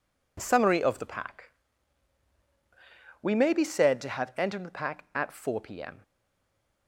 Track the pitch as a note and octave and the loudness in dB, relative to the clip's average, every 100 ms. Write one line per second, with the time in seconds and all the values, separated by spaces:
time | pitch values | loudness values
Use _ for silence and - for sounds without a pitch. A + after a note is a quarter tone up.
0 | _ _ _ - - B3 G#3 E3+ C3 - | _ _ _ -16 2 4 4 4 0 -2
1 | - - - - - _ _ _ _ _ | -10 -10 -12 -16 -20 _ _ _ _ _
2 | _ _ _ _ _ _ _ _ - - | _ _ _ _ _ _ _ _ -20 -20
3 | - - F3+ G#3+ C#4+ E4 D4+ - D3+ B2+ | -20 -6 0 4 4 2 0 4 4 4
4 | C3+ - B2+ - F#3+ G3 F3+ - D3 - | -4 -6 -6 -4 -4 -4 -12 -8 -8 -10
5 | _ C#3+ - - - A2 - F#2 C#2+ - | _ -6 -6 -6 -6 -6 -8 -14 -14 -16
6 | _ _ _ _ _ _ _ _ | _ _ _ _ _ _ _ _